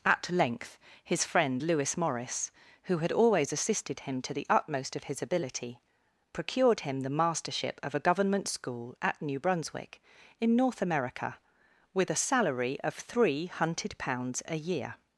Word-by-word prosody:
At - - +4
length 170 -10 0 0.2
his 175 - +2
friend 145 -8 +2
Lewis 155 -3 +1
Morris, 125 -8 -1 0.3
who 180 -3 +1
had 170 +2 -1
always 205 -11 +5
assisted 150 - -1
him 130 -2 -5
to 145 - -5
the 145 - -5
utmost 140 0 +1
of 150 - -7
his 145 - -6
ability, 125 -8 -3 0.5
procured 255 -4 +3
him 135 -2 -4
the 135 - -4
mastership 155 -1 0
of 145 0 -6
a - - +2
Government 195 +4 +3
school 120 -1 -5
at - - 0
New 140 -3 -4
Brunswick, 180 -4 -2 0.4
in 230 0 +4
North 255 -2 +3
America, 150 -9 -2 0.5
with 185 -3 +2
a - - 0
salary 140 - +2
of 155 - -2
three 175 -9 +1
hunted 170 +4 -3
pounds 125 -3 -2
a 165 - -4
year. 160 +4 -4
155 Hz, 160 wpm, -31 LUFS, 135-180 Hz, 0.5 s, always